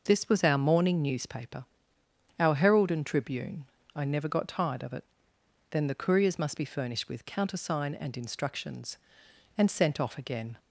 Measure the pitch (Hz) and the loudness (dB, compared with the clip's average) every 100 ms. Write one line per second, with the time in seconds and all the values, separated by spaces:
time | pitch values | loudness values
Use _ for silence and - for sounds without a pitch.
0 | - 202 - 214 160 139 139 165 180 175 | 4 2 4 4 6 6 6 6 4 2
1 | 143 127 - - 120 139 127 _ _ _ | 0 -2 -6 -10 -10 -12 -14 _ _ _
2 | _ _ _ - 160 143 196 214 185 160 | _ _ _ 2 2 6 6 6 4 0
3 | 143 151 127 127 127 - 135 _ _ 151 | 0 -2 -2 -6 -6 -8 -12 _ _ -6
4 | 143 147 151 160 - - 165 131 127 123 | -2 -2 -2 -2 -4 -4 -4 -4 -8 -10
5 | _ _ _ _ _ _ _ 156 147 135 | _ _ _ _ _ _ _ -2 -2 -2
6 | - 185 196 165 151 - 147 - 123 117 | 2 4 4 0 -6 -4 -6 -4 -4 -6
7 | - 123 - - 196 185 - 156 143 151 | -6 -10 -8 -4 -4 -4 -4 -2 -4 -6
8 | 147 123 120 - 143 - - 127 120 - | -8 -8 -10 -4 -4 -4 -10 -10 -12 -16
9 | _ _ - - _ - 202 - 160 - | _ _ -20 -20 _ 0 0 4 2 2
10 | 127 - 131 120 113 117 _ | -4 -4 -8 -6 -8 -12 _